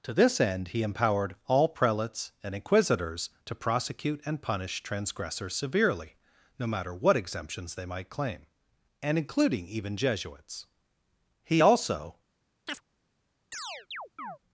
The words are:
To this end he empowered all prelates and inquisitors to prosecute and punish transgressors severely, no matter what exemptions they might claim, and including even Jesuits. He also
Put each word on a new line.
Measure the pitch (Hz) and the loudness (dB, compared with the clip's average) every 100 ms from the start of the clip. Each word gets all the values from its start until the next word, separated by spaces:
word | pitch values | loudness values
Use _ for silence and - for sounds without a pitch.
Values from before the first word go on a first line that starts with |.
To | - | 0
this | 123 247 - | 6 6 6
end | 113 92 90 | 2 2 -2
he | 117 | -2
empowered | 107 98 113 101 98 90 | -2 2 2 2 0 -6
all | - 131 156 | 2 4 4
prelates | - 120 107 113 - - _ | 4 2 2 -4 -6 -12 _
and | 101 | -8
inquisitors | 98 - 214 190 107 82 82 - _ | -8 4 4 6 0 0 -6 -10 _
to | - | -12
prosecute | - 117 117 - - 147 147 | -4 0 0 -2 -6 -6 -4
and | - 151 | -6 -6
punish | - 101 92 - | -4 -4 -4 -8
transgressors | - 101 101 - 85 - 92 | -6 -6 -4 -6 -8 -6 -8
severely, | - 139 185 220 92 78 _ _ _ _ - | -6 -2 2 2 0 -8 _ _ _ _ -6
no | 117 | -4
matter | 104 90 | -2 -4
what | 90 156 156 | 2 4 4
exemptions | 90 92 78 - 87 | 0 -10 -8 -10 -8
they | - | -8
might | 90 90 92 | -8 -8 -8
claim, | - 139 78 - _ _ _ _ _ | -6 -6 -6 -14 _ _ _ _ _
and | 143 160 | 0 0
including | 147 - 294 120 87 | 0 2 2 2 -4
even | 110 101 101 | -6 -4 0
Jesuits. | 131 104 - 71 - - - _ _ _ _ _ _ _ | 0 0 -6 -14 -16 -16 -16 _ _ _ _ _ _ _
He | _ 165 | _ 6
also | 165 233 - 82 80 - _ _ _ _ - 285 _ _ _ _ _ _ _ - 960 622 - - - - 960 698 _ | 8 6 2 -4 -6 -16 _ _ _ _ -12 -12 _ _ _ _ _ _ _ -14 -12 -14 -14 -16 -16 -12 -12 -14 _